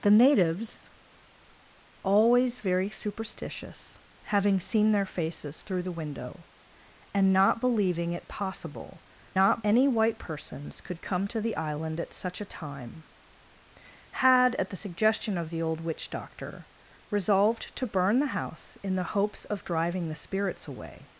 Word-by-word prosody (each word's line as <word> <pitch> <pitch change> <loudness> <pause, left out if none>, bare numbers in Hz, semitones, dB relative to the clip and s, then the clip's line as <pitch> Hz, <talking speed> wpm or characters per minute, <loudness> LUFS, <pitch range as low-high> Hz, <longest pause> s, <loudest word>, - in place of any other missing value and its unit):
The 205 - +5
natives, 215 - +4 1.1
always 235 +5 +4
very 185 0 +1
superstitious, 215 +1 -5 0.2
having 200 -2 +2
seen 215 +3 +3
their 200 -1 +2
faces 160 -4 -3
through 185 -3 -3
the 180 - -4
window, 155 -1 -7 0.7
and 195 -1 +4
not 190 +4 +4
believing 185 -9 +1
it 175 - -6
possible 190 -6 -7 0.3
not 195 +4 +4
any 230 +6 +5
white 225 -3 +2
persons 150 -2 -5
could 180 -3 -8
come 190 +1 -1
to 220 +2 -3
the 225 0 -1
island 160 +1 -3
at - - -5
such 180 +1 -3
a - - -4
time, 140 -4 -9 1.1
had, 255 -1 +5
at 190 - -2
the 190 - -3
suggestion 210 +2 +1
of 165 -2 -3
the 165 0 -4
old 160 0 -1
witch 165 -1 -4
doctor, - - -9 0.4
resolved 205 +2 +2
to 255 - -2
burn 205 +5 +3
the 295 - +1
house - - -4
in 190 -1 0
the 180 -2 -2
hopes 205 0 0
of 205 -2 -5
driving 170 +1 -1
the 155 - -4
spirits 195 +4 -3
away. - - -11
195 Hz, 145 wpm, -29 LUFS, 170-215 Hz, 1.1 s, The